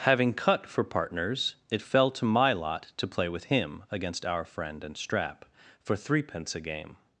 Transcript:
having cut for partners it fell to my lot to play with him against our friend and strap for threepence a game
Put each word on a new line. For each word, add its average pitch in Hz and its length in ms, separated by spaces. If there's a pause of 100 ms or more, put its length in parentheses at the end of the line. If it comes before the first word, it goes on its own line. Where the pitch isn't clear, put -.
having 123 320
cut - 320
for - 180
partners 87 720 (120)
it 107 100
fell 131 300
to 131 160
my 120 280
lot 82 440
to - 80
play 92 240
with 85 160
him 85 460
against 90 340
our 87 180
friend 76 400
and 76 140
strap 82 480 (380)
for 107 120
threepence 143 600
a 87 40
game 80 380 (240)